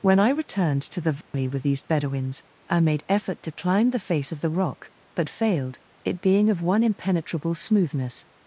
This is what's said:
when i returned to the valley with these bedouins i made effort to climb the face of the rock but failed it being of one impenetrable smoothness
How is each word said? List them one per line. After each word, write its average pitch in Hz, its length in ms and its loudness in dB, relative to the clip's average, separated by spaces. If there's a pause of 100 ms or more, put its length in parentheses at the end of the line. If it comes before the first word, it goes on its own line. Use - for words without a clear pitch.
when 190 180 4
i 208 100 4
returned 185 520 0
to - 200 -8
the 160 100 0
valley 139 360 -4
with 135 180 -4
these 139 200 0
bedouins 135 600 -2 (260)
i 175 80 2
made 156 300 2
effort 196 340 -2
to 156 100 -8
climb 202 380 2
the 247 80 -2
face 151 320 -2
of 151 120 -6
the 165 80 0
rock 165 420 -4 (240)
but 160 120 -2
failed 147 520 -2 (240)
it 185 180 -4
being 202 280 4
of 175 120 0
one 196 220 2
impenetrable 170 720 -2
smoothness 147 720 0 (200)